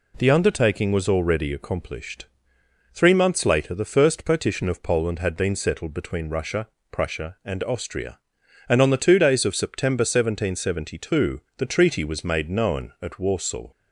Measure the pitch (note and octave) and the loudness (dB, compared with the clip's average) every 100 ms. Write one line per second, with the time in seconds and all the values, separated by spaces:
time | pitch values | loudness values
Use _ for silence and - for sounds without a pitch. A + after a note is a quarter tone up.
0 | _ - B2 D#3 G3 - A2+ G2 G2+ G2+ | _ 0 4 4 4 4 2 2 0 2
1 | F#2 F#2+ E2+ D#2+ D2 C#2 - F2+ - A#1 | 2 2 2 0 0 -6 -6 -8 -6 -12
2 | - - - _ _ _ _ _ _ - | -12 -16 -20 _ _ _ _ _ _ 4
3 | F3 F#3 F#3 F3 G#2+ D#2 - F2 G#2+ C3+ | 4 6 2 2 2 2 0 -6 0 4
4 | D3+ - - E3 A2 - F2+ E2+ - E2 | 4 2 -2 0 0 -2 -4 -4 -2 0
5 | E2+ E2+ F2+ D#2+ F#2+ G2 - D2+ E2 D#2 | 0 -2 -4 -2 -2 0 -2 -4 -6 -8
6 | - F2 D#2+ D#2+ - G#2+ A2 _ _ - | -8 -8 -4 -6 -4 -8 -8 _ _ -4
7 | D#2 - D#2+ - G#2+ F#2+ G#2+ B2 - - | -4 -4 -12 -12 -8 -6 -4 -6 -6 -8
8 | B1 - _ _ _ _ - A#2+ C3+ C3 | -10 -14 _ _ _ _ 0 4 4 4
9 | - F#3+ D#3 C3 G#2 - G#2 - C3+ B2+ | 4 6 6 4 0 -2 -6 -4 -2 0
10 | A2+ B2 A2+ G#2+ G2+ F2+ G2 E2+ D2+ E2 | 0 2 0 -2 -4 -2 -4 -4 -8 -12
11 | - D#3+ F2 C2 _ - B2+ - F3 - | -2 0 0 -2 _ -10 -4 2 2 2
12 | D2+ D#2 F2+ E2 D#2 G2 A2 C#2 B1+ _ | -4 -4 -2 -2 -2 -2 0 -2 -6 _
13 | E2 - F#2 F#2 - A#1+ A1+ _ _ | -12 -4 -4 -2 -4 -10 -12 _ _